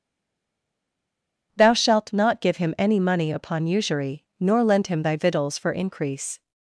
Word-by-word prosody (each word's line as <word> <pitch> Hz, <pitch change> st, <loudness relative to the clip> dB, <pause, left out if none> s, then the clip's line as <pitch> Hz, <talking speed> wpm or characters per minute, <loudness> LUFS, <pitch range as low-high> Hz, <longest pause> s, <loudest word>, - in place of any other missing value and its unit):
Thou 220 Hz, +1 st, +8 dB
shalt 220 Hz, -2 st, +2 dB
not 210 Hz, +3 st, +1 dB
give 175 Hz, -3 st, 0 dB
him 165 Hz, -3 st, -3 dB
any 205 Hz, +1 st, +2 dB
money 180 Hz, -4 st, 0 dB
upon 160 Hz, +2 st, -5 dB
usury, 150 Hz, -8 st, -2 dB, 0.2 s
nor 210 Hz, +6 st, +2 dB
lend 200 Hz, -3 st, +3 dB
him 165 Hz, -4 st, -3 dB
thy 155 Hz, -1 st, 0 dB
victuals 155 Hz, -3 st, -1 dB
for 170 Hz, -, -3 dB
increase. 155 Hz, -8 st, -6 dB
180 Hz, 145 wpm, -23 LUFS, 155-205 Hz, 0.2 s, Thou